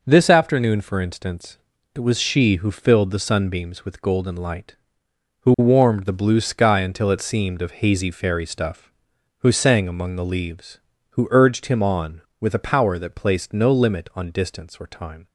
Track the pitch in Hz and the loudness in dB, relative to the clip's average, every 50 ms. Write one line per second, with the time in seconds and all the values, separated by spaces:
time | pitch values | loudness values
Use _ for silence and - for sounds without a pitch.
0 | _ 131 139 175 165 - 175 160 160 - 151 131 120 113 107 104 - - 101 95 | _ 6 4 4 6 6 4 4 4 2 -2 -2 0 0 0 -2 -4 -4 -4 -4
1 | 92 87 - - - 95 87 82 - - - _ _ _ _ _ _ _ _ 143 | -4 -4 -8 -8 -10 -10 -10 -10 -14 -20 -20 _ _ _ _ _ _ _ _ -4
2 | 120 123 120 - - - - 143 127 107 98 85 92 104 - - _ 127 117 107 | -2 -2 0 0 -2 -2 0 2 4 4 2 0 -2 -6 -6 -2 _ 4 4 4
3 | 101 95 101 98 - - 113 101 98 95 90 90 87 87 87 - - 98 - - | 4 0 -2 -6 -2 0 0 0 0 -2 -4 -6 -8 -10 -14 -12 -14 -14 -14 -6
4 | - 98 92 95 90 95 87 87 87 87 82 - - - _ _ _ _ _ _ | -4 -2 -2 -2 -4 -6 -8 -8 -8 -8 -10 -10 -12 -18 _ _ _ _ _ _
5 | _ _ _ _ _ _ _ _ _ 127 123 123 120 120 127 135 127 120 110 101 | _ _ _ _ _ _ _ _ _ 2 4 4 4 4 6 6 4 4 2 0
6 | 92 98 95 92 101 107 110 113 - - - - 117 110 104 95 92 95 92 - | -4 -6 -4 -2 0 2 2 2 0 -4 -2 0 2 2 4 2 0 -4 -4 -2
7 | 110 98 98 85 - - - 110 101 92 90 85 90 85 - - 107 104 101 90 | 0 0 0 -2 -4 -6 -4 -4 -4 -4 -4 -6 -8 -8 -6 -2 0 0 0 0
8 | 95 90 85 - - 90 87 85 82 - - - 85 76 - _ _ _ _ _ | -2 -6 -6 -4 -4 -4 -4 -4 -6 -8 -8 -8 -8 -8 -8 _ _ _ _ _
9 | _ _ _ _ _ _ _ _ - 127 110 - - 139 123 107 95 90 87 87 | _ _ _ _ _ _ _ _ 2 2 2 4 2 4 4 4 0 -2 -6 -6
10 | 87 90 90 90 87 90 92 90 87 85 82 87 - - - _ _ _ _ _ | -6 -6 -6 -6 -6 -4 -4 -4 -6 -6 -10 -14 -20 -20 -20 _ _ _ _ _
11 | _ _ _ - 120 - - 131 131 131 123 - - - 131 113 104 98 95 87 | _ _ _ -4 -2 2 6 6 6 6 2 -2 -4 -4 -2 0 0 0 0 -2
12 | 80 78 82 80 _ _ _ _ - 107 - 110 - - - 139 120 101 90 85 | -4 -8 -12 -16 _ _ _ _ -4 -2 -2 -4 -4 -2 0 0 2 0 -2 -4
13 | 87 85 - - - 104 95 87 - - - 104 113 131 139 127 120 113 101 82 | -8 -10 -12 -4 0 0 0 0 -2 -6 -2 0 2 2 4 4 2 0 0 -4
14 | - - _ 95 90 85 82 98 92 - - - 82 85 - - 85 - - - | -8 -12 _ -10 -10 -6 -4 -4 -4 -4 -6 -16 -18 -18 -18 -18 -18 -18 -14 -14
15 | - 82 78 80 82 _ | -14 -14 -14 -16 -20 _